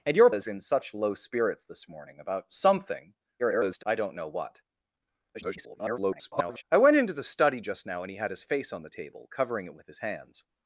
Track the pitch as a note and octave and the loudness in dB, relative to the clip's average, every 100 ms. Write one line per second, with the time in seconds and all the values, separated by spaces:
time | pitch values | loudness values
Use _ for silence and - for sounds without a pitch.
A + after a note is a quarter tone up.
0 | - D#3 A#3+ G#3 A2+ - - C3+ - G#2 | 2 8 8 8 -4 -8 0 0 0 -2
1 | G#2+ G2 - A#2+ A2 E2 - D#2+ - D#2 | 0 0 -4 0 0 0 -10 -12 -12 -14
2 | D2 C#2 D2 F#2+ - - F#3+ F#3+ - C2+ | -16 -14 -6 -6 -4 4 4 4 0 -8
3 | D#2 _ _ _ A#2+ - G2 F2+ G#2 A2+ | -8 _ _ _ 2 4 2 0 -2 0
4 | G2+ E2+ D#2 E2 D2 - _ _ _ _ | -2 -4 -6 -6 -6 -10 _ _ _ _
5 | _ _ _ A2 F#2+ - - - G#2+ A#2+ | _ _ _ -8 -8 -8 -12 -6 -4 0
6 | F#2+ - - - F2 A#2+ - F3+ C4+ D4 | 0 0 -4 -2 -4 -6 0 6 6 6
7 | A3+ C#3+ B2+ - D3+ B2+ G#2 F#2+ G2+ F2 | 2 -4 -6 2 2 2 -6 -6 -6 -6
8 | F#2+ G2 G#2 F#2+ - C#3+ B2+ F#2+ D#2 - | -8 -6 -6 -6 -2 -4 -2 -10 -10 -12
9 | D2+ - A#1+ - B2 A2+ F2 D2+ - - | -12 -14 -14 -4 -2 -2 -8 -14 -18 -8
10 | A2 E2+ C2 - _ _ | -8 -8 -12 -20 _ _